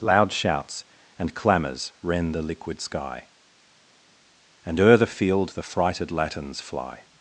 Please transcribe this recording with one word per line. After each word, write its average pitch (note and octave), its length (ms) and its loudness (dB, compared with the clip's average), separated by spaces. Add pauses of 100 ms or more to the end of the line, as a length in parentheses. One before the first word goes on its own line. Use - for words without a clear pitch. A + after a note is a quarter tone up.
Loud G2 280 6
shouts - 520 -4 (360)
and E2+ 160 -4
clamours D#2 560 0 (100)
rend F2 320 -2
the D#2+ 80 -4
liquid D#2+ 400 -8
sky, C2 460 -10 (1400)
And E2+ 160 -2
o'er A2 160 8
the A2 80 4
field F#2+ 440 0
the - 160 -10
frighted F2 500 -2
Latins D2+ 480 -4
fly. B1 420 -10 (180)